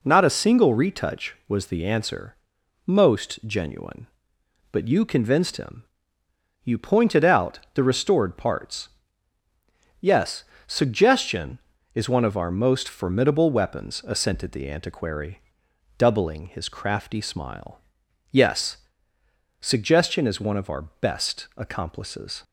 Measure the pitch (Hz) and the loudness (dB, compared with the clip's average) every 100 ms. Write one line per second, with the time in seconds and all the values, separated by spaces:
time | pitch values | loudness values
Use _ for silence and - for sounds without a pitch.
0 | 131 170 170 - 208 240 180 113 180 - | 6 4 4 2 2 6 6 4 0 -2
1 | 76 - - - _ 101 - 85 90 113 | -6 -6 -12 -14 _ -4 -2 -4 0 -2
2 | - - 104 _ _ _ _ _ - 196 | -2 -10 -14 _ _ _ _ _ 0 4
3 | 180 107 - - 113 101 76 50 50 50 | 6 4 -4 -12 -6 -4 -4 -8 -14 -16
4 | 117 _ _ _ _ _ _ 101 113 165 | -20 _ _ _ _ _ _ -6 0 0
5 | 220 139 110 147 180 - 50 117 _ _ | 2 0 2 2 0 -6 -14 -16 _ _
6 | _ _ _ _ _ _ - 117 - 208 | _ _ _ _ _ _ -4 -4 2 2
7 | 233 160 165 139 87 - _ - 131 127 | 4 4 6 4 2 -8 _ 0 2 2
8 | - 175 95 - 120 87 - - - _ | 2 2 2 -2 -4 -4 -8 -14 -14 _
9 | _ _ _ _ _ _ _ _ _ _ | _ _ _ _ _ _ _ _ _ _
10 | 180 160 82 - _ _ _ - 143 107 | 2 2 2 -8 _ _ _ -2 -2 4
11 | 214 262 - 95 76 123 _ _ _ 113 | 4 4 0 -6 -8 -12 _ _ _ -6
12 | 110 123 110 98 87 92 127 131 - - | 0 2 2 0 -2 0 2 0 -4 -6
13 | 90 95 135 147 165 117 92 - 50 - | -4 0 2 2 2 2 -2 -6 -12 -12
14 | - 107 - 87 73 - 67 76 92 - | -6 -4 -2 -4 -6 -8 -8 -8 -10 -10
15 | 82 76 73 92 _ _ _ _ _ _ | -8 -6 -8 -14 _ _ _ _ _ _
16 | 120 107 85 78 90 - - - 98 104 | 2 2 -4 -6 -14 -12 -12 -8 -4 -4
17 | - 107 - - 65 50 - - _ _ | -4 -8 -8 -10 -12 -14 -18 -20 _ _
18 | _ _ _ 135 120 - - - _ _ | _ _ _ 4 4 2 -6 -10 _ _
19 | _ _ _ _ _ _ - 127 101 165 | _ _ _ _ _ _ -2 -2 4 4
20 | 170 - 123 98 104 101 92 71 78 _ | 4 0 0 0 -2 -2 -4 -8 -10 _
21 | 117 - - - - - - - 90 - | -4 -2 -6 -8 -14 -14 -10 -8 -8 -8
22 | - - 50 - _ | -12 -12 -12 -14 _